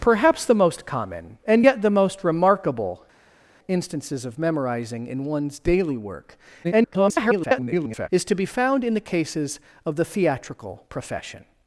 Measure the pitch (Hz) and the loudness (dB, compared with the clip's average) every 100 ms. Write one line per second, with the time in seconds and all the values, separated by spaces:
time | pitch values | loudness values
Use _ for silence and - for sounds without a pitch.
0 | 240 220 311 320 - 220 175 - - 131 | 4 6 4 4 2 4 4 0 -8 -6
1 | 98 85 85 113 - 226 269 240 208 202 | -6 -10 -14 -12 2 6 6 4 2 4
2 | 190 - 175 160 185 196 175 117 98 90 | 2 0 -2 4 4 4 0 -4 -6 -8
3 | _ _ _ _ _ _ - 180 170 151 | _ _ _ _ _ _ -4 -4 -2 -10
4 | - 139 147 151 165 156 127 120 113 117 | -8 -8 -8 -4 -2 -2 -2 -4 -6 -10
5 | 120 131 139 151 143 139 - 180 170 127 | -8 -8 -4 -4 -4 -4 0 2 0 -4
6 | 104 82 - - - - 170 214 233 190 | -8 -12 -16 -20 -20 -8 0 2 2 2
7 | 196 311 220 208 156 254 120 175 139 110 | 2 2 0 0 0 0 0 -2 -2 -6
8 | 92 180 - 190 190 - 254 269 240 220 | -2 -2 0 -2 -2 0 0 0 0 -2
9 | - 175 156 160 143 - _ _ - 151 | -2 -4 -2 -4 -6 -8 _ _ -6 -2
10 | 160 214 170 131 - 127 104 92 _ 135 | -2 0 0 0 -8 -14 -14 -16 _ -12
11 | - 82 - 82 - _ | -8 -10 -10 -18 -20 _